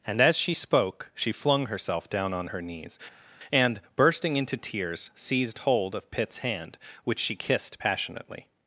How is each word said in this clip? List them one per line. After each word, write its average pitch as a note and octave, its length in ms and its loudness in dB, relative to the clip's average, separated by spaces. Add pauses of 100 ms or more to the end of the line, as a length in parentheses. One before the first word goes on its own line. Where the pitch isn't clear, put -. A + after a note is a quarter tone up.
And G#2+ 160 2
as D3+ 140 8
she - 180 0
spoke - 600 2
she - 180 -2
flung C#3 340 2
herself G2 420 -4
down F#2+ 240 0
on F2+ 160 -4
her F#2 140 -6
knees, E2+ 360 -10 (540)
and B2 300 2 (140)
bursting D#3 420 4
into C3+ 180 -2
tears, F2+ 600 -6
seized B2+ 420 -2
hold G#2 360 2
of - 160 -8
Pitt's - 280 -4
hand, G2 400 -6 (240)
which A#2 160 0
she - 160 -2
kissed - 460 -2
passionately. - 680 -4 (200)